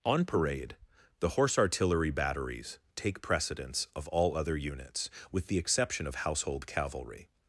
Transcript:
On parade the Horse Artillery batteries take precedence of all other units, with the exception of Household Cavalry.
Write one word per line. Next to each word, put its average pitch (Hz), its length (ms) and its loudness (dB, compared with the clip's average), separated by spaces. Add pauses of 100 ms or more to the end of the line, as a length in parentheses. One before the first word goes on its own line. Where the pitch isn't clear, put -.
On 160 220 4
parade 71 520 0 (420)
the 85 100 2
Horse 135 300 4
Artillery 87 500 4
batteries 67 720 -4 (160)
take - 260 -4
precedence - 760 -2
of 73 140 -8
all 85 260 4
other 78 220 0
units, 69 540 -6 (200)
with 92 180 -2
the 98 100 2
exception - 480 0
of 69 80 -4
Household 73 520 -2
Cavalry. 65 640 -4 (180)